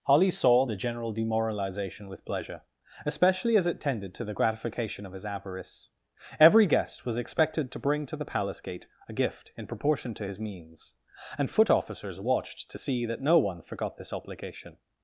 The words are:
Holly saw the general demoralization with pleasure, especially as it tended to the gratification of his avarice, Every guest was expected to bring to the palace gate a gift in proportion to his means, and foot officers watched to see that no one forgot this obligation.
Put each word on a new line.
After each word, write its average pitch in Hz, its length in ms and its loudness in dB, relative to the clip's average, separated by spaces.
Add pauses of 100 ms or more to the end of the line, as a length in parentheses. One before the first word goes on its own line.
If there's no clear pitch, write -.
Holly 170 280 6
saw 127 340 4
the 117 120 -2
general 120 360 -4
demoralization 104 960 -2
with 95 180 -10
pleasure, 90 360 -6 (440)
especially 185 520 2
as 175 100 2
it 160 120 -2
tended 101 360 -4
to 123 80 -6
the 104 100 -4
gratification 113 720 -2
of 92 80 -10
his 98 120 -8
avarice, 95 640 -6 (460)
Every 185 280 10
guest 120 400 0
was 117 120 0
expected 143 540 0
to 139 80 -8
bring 147 280 0
to - 80 -6
the 143 100 -6
palace 101 340 -2
gate 90 280 -8 (200)
a 113 60 -8
gift - 420 -2
in 107 120 -8
proportion 131 480 -2
to 101 120 -6
his 98 140 -6
means, 90 560 -8 (420)
and 139 140 0
foot 220 200 4
officers 98 480 0
watched 110 520 -2
to 104 80 -6
see 120 280 0
that 110 160 -4
no 151 180 4
one 92 220 0
forgot - 360 -6
this - 160 -8
obligation. 92 640 -10 (260)